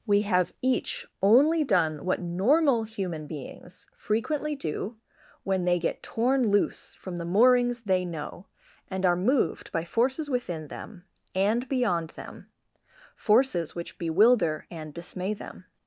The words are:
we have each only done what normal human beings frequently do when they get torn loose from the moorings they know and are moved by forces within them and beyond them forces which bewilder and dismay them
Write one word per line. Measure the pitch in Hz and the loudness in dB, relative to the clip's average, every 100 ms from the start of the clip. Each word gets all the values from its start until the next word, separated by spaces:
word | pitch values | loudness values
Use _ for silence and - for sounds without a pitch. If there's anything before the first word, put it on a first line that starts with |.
we | - 202 | 2 0
have | 196 185 180 _ | 4 0 0 _
each | 254 240 - - - _ | 0 0 -2 -10 -10 _
only | 196 233 302 330 | 4 6 4 0
done | 285 185 160 156 | 2 2 2 -2
what | 175 - | -2 -2
normal | 175 175 202 320 311 233 | -2 0 2 4 4 0
human | 220 - 185 160 151 | -2 -4 -4 -4 -6
beings | 151 - - - - - _ | -6 -6 -10 -10 -12 -12 _
frequently | - 214 220 302 302 | -2 0 0 -2 -2
do | 294 156 123 185 240 _ _ - _ | -2 -2 -2 -6 -8 _ _ -20 _
when | - 190 | -2 0
they | 180 175 | 2 2
get | 160 - | 0 -2
torn | - - 247 269 233 | -8 -2 0 2 4
loose | 202 160 - - - | 2 2 -4 -16 -12
from | 190 175 | -8 -6
the | 170 | -2
moorings | 190 254 247 240 240 | 4 4 4 0 -4
they | 202 185 | 0 0
know | 180 160 - - - _ _ _ _ | 0 -4 -6 -10 -18 _ _ _ _
and | 190 | 0
are | 185 175 | 2 2
moved | 196 285 175 - - | 2 2 0 -4 -6
by | 165 | -6
forces | 170 - 254 262 294 | -2 0 0 0 -2
within | 247 - 160 151 | -2 -2 -8 -6
them | 117 98 175 _ _ _ | -8 -10 -12 _ _ _
and | 190 196 233 247 | -2 0 0 -2
beyond | 262 226 170 160 | 0 0 0 -4
them | - - - - _ _ _ _ _ - _ | -10 -12 -12 -16 _ _ _ _ _ -20 _
forces | - 220 262 175 160 | 4 4 4 -2 -4
which | 170 170 - | -6 -8 -4
bewilder | 165 160 226 240 165 156 - | -2 4 6 6 2 -2 -8
and | 170 156 | -10 -8
dismay | 147 - - 185 | -6 -6 -4 -4
them | 208 - 175 - _ | -4 -6 -12 -18 _